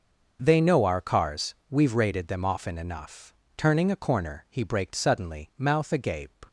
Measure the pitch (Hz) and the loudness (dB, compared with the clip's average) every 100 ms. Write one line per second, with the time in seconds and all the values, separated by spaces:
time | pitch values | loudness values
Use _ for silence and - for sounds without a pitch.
0 | _ _ _ _ 131 160 165 165 98 90 | _ _ _ _ 2 4 6 4 4 0
1 | - 110 78 76 - - _ 135 147 113 | 0 0 0 -4 -10 -12 _ 0 2 2
2 | 107 92 85 95 95 92 - 82 87 78 | 0 -2 -4 -4 -2 -2 -6 -8 -8 -10
3 | 73 - - _ _ - 156 151 185 190 | -14 -20 -20 _ _ -2 2 2 2 -2
4 | - 117 82 73 _ - 107 107 92 - | 0 -2 -2 -10 _ -8 -2 -2 -4 -2
5 | 156 120 90 78 76 - 135 151 147 151 | 0 0 -4 -10 -14 -6 -2 -2 -2 -4
6 | 110 78 69 _ - | -4 -6 -10 _ -20